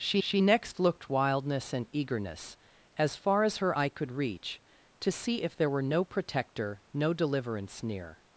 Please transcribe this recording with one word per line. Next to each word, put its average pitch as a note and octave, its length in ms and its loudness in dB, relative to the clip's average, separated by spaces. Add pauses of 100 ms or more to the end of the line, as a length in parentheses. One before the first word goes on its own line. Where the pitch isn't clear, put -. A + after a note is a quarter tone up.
She G3 200 2
she G3 200 2
next G3+ 380 4
looked F3 300 2
wildness C#3 640 0
and A#2+ 180 -2
eagerness, A#2 640 -4 (400)
as D#3 200 0
far G3+ 260 2
as G#3+ 160 0
her F#3 200 0
eye C#3+ 100 2
could C#3 240 -6
reach, B2 500 -4 (380)
to - 100 0
see A#3 320 -2
if E3 140 -4
there D3+ 140 2
were C#3 120 0
no D3+ 220 0
protector, A#2 800 -4 (100)
no D3+ 220 0
deliverance B2+ 680 -2
near. F#2 420 -6 (120)